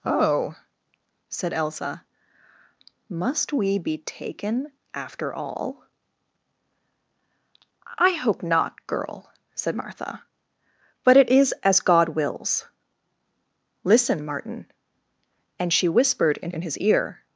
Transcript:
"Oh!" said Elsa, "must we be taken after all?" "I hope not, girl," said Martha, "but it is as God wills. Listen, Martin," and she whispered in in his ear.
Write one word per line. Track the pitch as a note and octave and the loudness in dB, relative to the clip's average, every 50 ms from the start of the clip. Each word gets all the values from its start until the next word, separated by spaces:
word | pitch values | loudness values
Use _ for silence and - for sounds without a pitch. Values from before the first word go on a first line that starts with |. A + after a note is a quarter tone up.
| _ | _
"Oh!" | A3 D4+ G4 A3 D#3+ D3 D3 G2+ - D#3+ - _ _ _ _ _ _ _ _ _ _ _ _ _ _ | -2 0 0 2 2 2 0 -2 -4 -8 -12 _ _ _ _ _ _ _ _ _ _ _ _ _ _
said | - - - E3+ D3 | -10 -6 -6 -4 -2
Elsa, | D3 D#3 D3+ D3+ - - D#3 D3 E3+ _ _ _ _ _ _ _ _ _ _ _ _ _ _ _ _ _ - _ _ _ _ | -2 -4 -4 -4 -6 -8 -8 -8 -10 _ _ _ _ _ _ _ _ _ _ _ _ _ _ _ _ _ -20 _ _ _ _
"must | F3+ E3 F3+ A#3 D4 - - - D4 | -6 -4 -2 -2 -2 -4 -4 -2 -2
we | C4 G3 G3 G3 | 0 0 0 0
be | G3 E3 E3 D#3 D#3 | 0 -2 -4 -6 -6
taken | _ - - - - - E3 - - G#3 A3+ B3 C#4 D4 _ _ _ _ - | _ -14 -12 -8 -10 -10 -8 -6 -4 -2 -2 -2 -4 -6 _ _ _ _ -10
after | C#3 C3+ B2+ - - E3 C#3 - | -10 -10 -10 -8 -6 -6 -6 -6
all?" | - D3+ C#3+ A#2 - - B3+ C#4+ _ _ _ _ _ _ _ _ _ _ _ _ _ _ _ _ _ _ _ _ _ _ _ _ _ _ _ _ _ _ _ _ _ _ _ _ _ _ _ _ _ _ - - | -6 -8 -6 -6 -6 -6 -6 -8 _ _ _ _ _ _ _ _ _ _ _ _ _ _ _ _ _ _ _ _ _ _ _ _ _ _ _ _ _ _ _ _ _ _ _ _ _ _ _ _ _ _ -18 -2
"I | - E4+ F#4+ | 0 0 0
hope | F4+ D4+ B3+ B3 F#3+ - | 0 2 0 0 0 0
not, | F#3 E3 E3 E3 - - _ - _ | 0 0 0 0 0 -2 _ -16 _
girl," | - - - - - - - - _ _ _ _ _ _ | -6 -6 -4 -4 -6 -10 -12 -16 _ _ _ _ _ _
said | - - - - | -6 -6 -4 -4
Martha, | - - - - - - - - - - _ _ _ _ _ _ _ _ _ _ _ _ _ _ _ _ | -4 -8 -10 -10 -10 -10 -10 -10 -12 -16 _ _ _ _ _ _ _ _ _ _ _ _ _ _ _ _
"but | B3 B3+ | 8 8
it | C4+ C4 - | 8 8 8
is | C4 C4+ C#4 C4 - - - | 6 4 4 4 0 0 0
as | G3 F#3+ - | 2 2 4
God | - - F3 E3+ E3+ E3 | 4 6 6 6 4 2
wills. | C#3+ D#3 D3 C3+ - - - - - - - - _ _ _ _ _ _ _ _ _ _ _ _ _ _ _ _ _ _ _ _ _ _ _ | 0 -2 -2 -2 -4 -4 -4 -4 -4 -4 -6 -12 _ _ _ _ _ _ _ _ _ _ _ _ _ _ _ _ _ _ _ _ _ _ _
Listen, | F3 G#3 B3+ - - G#3 D3+ D3+ | 4 4 4 4 0 -2 -2 -2
Martin," | D3+ D3 - - G#2+ F#2+ D2 - _ _ _ _ _ _ _ _ _ _ _ _ _ _ _ _ _ _ _ | -6 -6 -6 -6 -8 -10 -10 -12 _ _ _ _ _ _ _ _ _ _ _ _ _ _ _ _ _ _ _
and | F3+ F3 | -2 0
she | - - - | 0 0 0
whispered | E3+ E3 A3 C#4 - - - E3+ D#3 D3 | 4 4 4 2 2 2 2 2 2 2
in | - - | 0 -4
in | F3 - D#3+ | -6 -6 -6
his | E3+ F#3 - | -6 -6 -6
ear. | - F3+ G#3+ G3 C3+ F2+ E2 - _ _ _ _ | -2 2 2 2 2 2 -2 -8 _ _ _ _